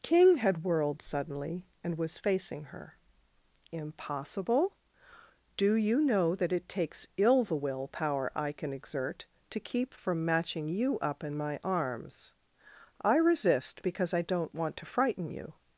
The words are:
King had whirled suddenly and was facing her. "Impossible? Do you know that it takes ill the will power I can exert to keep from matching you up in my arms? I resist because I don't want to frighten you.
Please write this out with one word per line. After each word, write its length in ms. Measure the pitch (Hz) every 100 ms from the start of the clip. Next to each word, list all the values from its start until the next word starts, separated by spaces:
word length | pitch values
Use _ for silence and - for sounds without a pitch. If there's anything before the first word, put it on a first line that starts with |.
King 360 | - 339 370 320
had 260 | 214 165
whirled 380 | 180 160 147 143
suddenly 640 | - 143 147 143 147 180 - _
and 140 | 175 160
was 200 | 160 -
facing 480 | 208 190 - 143
her. 320 | 143 - - _ _ _ _ _ _ _ _
"Impossible? 1000 | 165 151 - - 143 143 - 185 247 381 _ _ _ - - - _ _ -
Do 180 | 196
you 260 | 220 208 247
know 340 | 294 202 170
that 160 | 190 170
it 160 | 180 -
takes 400 | 208 - - - -
ill 260 | 208 262
the 120 | 226
will 320 | 151 139 131 139
power 440 | - 156 139 131
I 160 | - 147
can 220 | 147 147
exert 520 | 135 - 143 131 - - _ _
to 80 | 220
keep 340 | - 240 254
from 320 | - - 165
matching 420 | 165 165 165 165 151
you 300 | 185 262 262
up 240 | 147 143
in 140 | 151 147
my 220 | 147 147
arms? 680 | 185 180 135 117 - - - _ _ _ - - - _
I 140 | 196
resist 680 | 285 330 339 196 135 - -
because 320 | 190 175 175
I 80 | 175
don't 340 | 170 180 160
want 200 | 160 160 -
to 80 |
frighten 460 | - - 262 - 165
you. 260 | - - - _